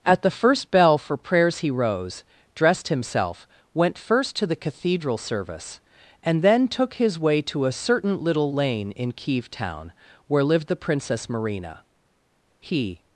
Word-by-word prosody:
At 180 Hz, +1 st, +4 dB
the 190 Hz, -, +4 dB
first 255 Hz, +7 st, +2 dB
bell 170 Hz, -5 st, +8 dB
for 145 Hz, +2 st, -5 dB
prayers 170 Hz, +2 st, +2 dB
he 160 Hz, -, -1 dB
rose, 105 Hz, -9 st, -3 dB, 0.3 s
dressed 160 Hz, +3 st, +3 dB
himself, 120 Hz, -, -3 dB, 0.3 s
went 170 Hz, +2 st, +1 dB
first 245 Hz, +4 st, +1 dB
to 210 Hz, -, 0 dB
the 165 Hz, -, -1 dB
cathedral 155 Hz, -4 st, -3 dB
service, 100 Hz, -7 st, -8 dB, 0.4 s
and 165 Hz, -1 st, +1 dB
then 230 Hz, +7 st, +6 dB
took 255 Hz, +1 st, -2 dB
his 220 Hz, -8 st, 0 dB
way 150 Hz, -1 st, +3 dB
to 145 Hz, -1 st, -2 dB
a 130 Hz, -, +1 dB
certain 200 Hz, -, 0 dB
little 155 Hz, -3 st, +1 dB
lane 125 Hz, -8 st, -2 dB
in 125 Hz, +3 st, -5 dB
Kiev 125 Hz, -2 st, -5 dB
town 85 Hz, -6 st, -9 dB, 0.3 s
where 145 Hz, -1 st, +2 dB
lived 160 Hz, +1 st, +2 dB
the 180 Hz, -, -1 dB
Princess 140 Hz, -9 st, -3 dB
Marina. 105 Hz, -8 st, -6 dB, 0.8 s
He 90 Hz, -1 st, -4 dB
150 Hz, 160 wpm, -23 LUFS, 115-180 Hz, 0.8 s, bell